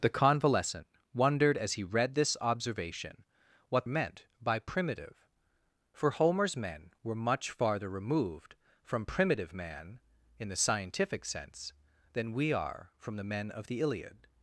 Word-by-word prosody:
The 115 Hz, -, +6 dB
convalescent 140 Hz, +2 st, +4 dB, 0.3 s
wondered 145 Hz, +3 st, +5 dB
as 105 Hz, -3 st, -1 dB
he 105 Hz, -, -4 dB
read 115 Hz, +7 st, +1 dB
this 150 Hz, 0 st, +4 dB
observation 115 Hz, -7 st, -3 dB, 0.5 s
what -, -, +2 dB
meant -, -, -2 dB, 0.2 s
by 115 Hz, -1 st, +1 dB
"primitive," 180 Hz, +6 st, -4 dB, 0.7 s
for 150 Hz, -, +2 dB
Homer's 170 Hz, +3 st, +3 dB
men 85 Hz, -7 st, -8 dB
were 115 Hz, -1 st, -4 dB
much 120 Hz, +4 st, 0 dB
farther 105 Hz, -4 st, 0 dB
removed 95 Hz, -, -2 dB, 0.3 s
from 115 Hz, -3 st, -3 dB
primitive 155 Hz, -, +1 dB
man 85 Hz, -, -10 dB, 0.4 s
in 105 Hz, -, -7 dB
the 95 Hz, -, -7 dB
scientific 95 Hz, -4 st, +1 dB
sense -, -, -7 dB, 0.4 s
than 115 Hz, -1 st, -2 dB
we 145 Hz, +6 st, +1 dB
are -, -, -4 dB
from 105 Hz, -, -9 dB
the 100 Hz, -, -6 dB
men 105 Hz, +1 st, -4 dB
of 110 Hz, 0 st, -11 dB
the 125 Hz, +2 st, -4 dB
Iliad. 155 Hz, -2 st, -3 dB
115 Hz, 145 wpm, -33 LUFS, 100-145 Hz, 0.7 s, The